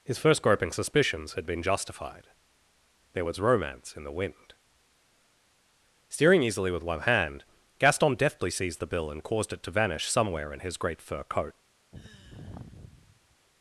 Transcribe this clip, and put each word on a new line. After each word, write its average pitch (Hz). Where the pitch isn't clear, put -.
His -
first 151
groping 98
suspicions 98
had 87
been 85
justified. 92
There 90
was 85
romance 87
in 76
the 71
wind. 87
Steering 175
easily 101
with 85
one 82
hand, 82
Gaston 147
deftly 113
seized 87
the 85
bill 80
and 76
caused 110
it -
to 95
vanish 95
somewhere 80
in 71
his 90
great 85
fur 73
coat. 76